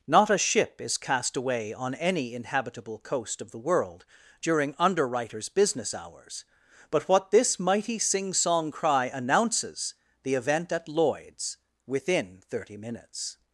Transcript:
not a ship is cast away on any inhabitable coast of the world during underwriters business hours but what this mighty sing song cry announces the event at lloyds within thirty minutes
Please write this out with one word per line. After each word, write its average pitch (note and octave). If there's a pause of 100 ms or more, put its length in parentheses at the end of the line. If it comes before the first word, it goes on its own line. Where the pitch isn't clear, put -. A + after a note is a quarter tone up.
not F#3+
a G#3
ship -
is B2
cast C3
away A#2+
on B2+
any C#3+
inhabitable A#2+
coast -
of G#2
the A#2+
world A2+ (360)
during D3+
underwriters B2
business G3
hours E2+ (460)
but A3+
what F#3+
this B3
mighty G3+
sing G3
song E3
cry C#3
announces B2+ (300)
the C3+
event D3
at E3+
lloyds C#3+ (280)
within B2
thirty G#2
minutes G#2 (160)